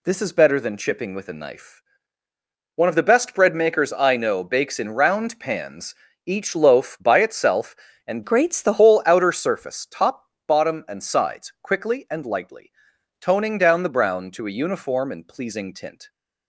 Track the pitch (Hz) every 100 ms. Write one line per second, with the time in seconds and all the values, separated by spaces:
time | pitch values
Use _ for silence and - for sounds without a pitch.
0 | - 190 190 - 156 139 113 104 - 101
1 | 107 95 92 80 71 - - _ _ _
2 | _ _ _ _ _ _ _ - 175 160
3 | 160 233 - - 185 165 165 160 135 -
4 | 135 127 113 95 90 127 139 - 107 110
5 | 151 202 226 - 135 101 69 76 - -
6 | _ _ - 202 - 165 147 123 - -
7 | 117 123 - - 113 95 - - - _
8 | - 113 107 233 349 - 220 208 220 214
9 | - 180 180 - 135 107 73 - - -
10 | 214 262 _ _ - 151 160 160 151 101
11 | - 143 82 - - _ - 190 220 254
12 | - 160 127 98 87 60 _ _ _ _
13 | _ _ - 196 220 214 175 170 180 127
14 | 101 92 92 90 107 101 165 196 - 127
15 | 135 87 82 - 120 107 95 87 - -
16 | - _ _ _